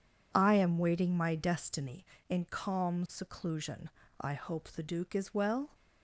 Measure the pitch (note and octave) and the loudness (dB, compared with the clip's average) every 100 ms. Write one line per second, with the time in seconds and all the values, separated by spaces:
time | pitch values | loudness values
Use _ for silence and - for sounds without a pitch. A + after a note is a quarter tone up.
0 | _ _ _ F#3 G3 G#3 F3+ E3+ E3+ E3+ | _ _ _ 2 6 6 4 4 2 2
1 | F3+ F3 E3 D#3+ F3 F3 - - C#3 - | 2 2 0 0 0 -2 -4 -6 -6 -10
2 | - - _ F3+ E3+ - - F#3+ F3+ F3 | -16 -20 _ -2 -2 -6 -2 0 0 0
3 | F3+ - F#3 - F3 D#3+ D3+ B2+ - _ | -4 -6 -10 -6 -4 -4 -4 -8 -12 _
4 | - _ C3+ C#3+ - E3 - - D#3 E3+ | -20 _ -6 -4 -4 -6 -6 -8 -4 -4
5 | F3+ G3 G3 G#3 G3+ A#3+ D4 _ _ _ | -2 -2 -2 0 2 0 -2 _ _ _